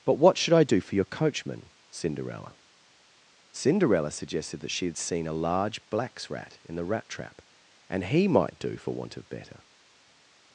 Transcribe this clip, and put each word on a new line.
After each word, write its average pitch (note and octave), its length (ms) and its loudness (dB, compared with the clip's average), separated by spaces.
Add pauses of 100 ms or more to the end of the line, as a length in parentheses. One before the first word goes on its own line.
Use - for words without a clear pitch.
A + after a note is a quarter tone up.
"But C3+ 100 4
what E3+ 220 8
should - 160 2
I E3 100 8
do A2 180 4
for - 140 -8
your F#2+ 100 4
coachman, - 640 -4 (200)
Cinderella?" B1 640 -6 (960)
Cinderella A#2 580 2
suggested D2+ 500 -6
that - 100 -8
she - 140 -4
had E2 120 -4
seen E2 300 -4
a D#2+ 60 -4
large F2+ 560 -2
blacks - 400 -6
rat - 340 -12
in E2 120 -12
the F2 100 -4
rat G#2+ 240 -4
trap, - 320 -12 (480)
and F#2 160 -2
he D#3 220 2
might G#2+ 320 2
do A1+ 180 -6
for B1 180 -6
want A#1+ 220 -10
of B1 100 -14
better. - 340 -14 (920)